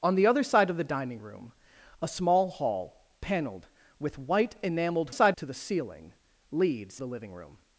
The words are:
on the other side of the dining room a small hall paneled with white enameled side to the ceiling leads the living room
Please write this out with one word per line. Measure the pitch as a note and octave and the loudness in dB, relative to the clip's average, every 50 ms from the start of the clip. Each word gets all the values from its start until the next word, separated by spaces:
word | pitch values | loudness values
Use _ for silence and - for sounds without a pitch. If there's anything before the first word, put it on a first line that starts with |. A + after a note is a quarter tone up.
| - | 2
on | F3+ F#3+ | 2 4
the | F#3+ F#3+ | 6 6
other | A3 B3 D4 C4 | 6 6 4 2
side | - - G#3+ G3 F3+ | 4 6 4 4 4
of | F3+ | 0
the | E3 D#3+ | -4 -4
dining | C#3 D3 C3+ C3+ B2+ B2 A2 | -2 -2 -4 -4 -6 -8 -10
room | G#2 G#2 G2+ G2 G2+ A#2 _ _ _ _ _ - - - - - | -12 -14 -14 -14 -16 -18 _ _ _ _ _ -20 -20 -20 -8 -8
a | - | -6
small | D#3+ - - F3+ E3+ F3+ F#3 F#3+ F3+ | -6 -4 0 2 4 4 4 4 2
hall | - - D3 A#2 G#2 F#2+ F2+ - - _ _ _ _ _ | -2 -2 -2 0 0 -2 -4 -8 -12 _ _ _ _ _
paneled | - E3+ G3+ F3 D3+ B2 F#2+ F2+ - _ _ _ _ _ _ _ | -4 -2 -2 -2 -2 -4 -8 -12 -16 _ _ _ _ _ _ _
with | C#3+ D3 - | -6 -6 -6
white | D3 C3 C3 F3+ G#3 A#3 A#3+ - - - | -6 -4 0 2 2 2 0 -2 -6 -4
enameled | F#3 E3 E3 E3+ E3+ E3+ E3 D#3+ - | -2 0 0 0 0 0 0 -2 -2
side | - - A3 G3+ F#3+ | 2 4 4 4 4
to | - - | 2 -6
the | C3 - | -10 -10
ceiling | - - - G#3 E3+ B2+ G2+ D#2 D#2 D#2+ F2 - _ _ _ _ _ _ _ | -12 -6 -4 -2 -2 -2 -4 -12 -16 -18 -20 -20 _ _ _ _ _ _ _
leads | C#3+ D#3 F#3 F3 C3+ A2 G2+ F#2+ - | 0 2 2 2 2 -2 -6 -12 -10
the | - C3+ | -10 -10
living | B2 B2 A#2 A2 G2+ F2+ | -8 -8 -10 -12 -12 -14
room | F2 E2 C#2+ D#2 - _ _ _ | -14 -16 -16 -20 -20 _ _ _